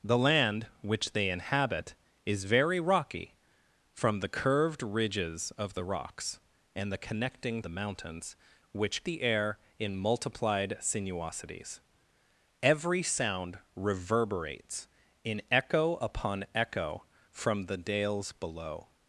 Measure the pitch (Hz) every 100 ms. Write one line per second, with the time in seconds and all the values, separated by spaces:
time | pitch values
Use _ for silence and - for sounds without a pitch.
0 | 101 120 131 156 117 104 113 - 101 110
1 | - 104 98 90 - 139 131 85 - -
2 | _ _ - 104 95 120 156 180 165 190
3 | - - - _ _ _ _ _ _ -
4 | 117 104 95 - 135 143 160 156 113 107
5 | 110 98 85 82 - - 101 92 90 90
6 | - - - - _ _ _ - 101 98
7 | - 110 123 - 123 113 85 87 104 98
8 | 85 82 - - _ _ _ 101 107 -
9 | - 170 123 110 104 104 _ _ 104 95
10 | 101 120 - - 113 101 98 - - 110
11 | 95 87 80 - - 87 - - _ _
12 | _ _ _ _ _ _ 127 151 170 180
13 | 170 - 117 92 90 92 _ - 101 95
14 | 90 113 110 95 78 67 _ - - _
15 | _ _ 113 107 - 127 - 160 160 170
16 | - - 110 98 98 110 117 104 80 82
17 | - _ _ - - 104 92 95 87 104
18 | 104 101 98 - 85 82 80 78 78 _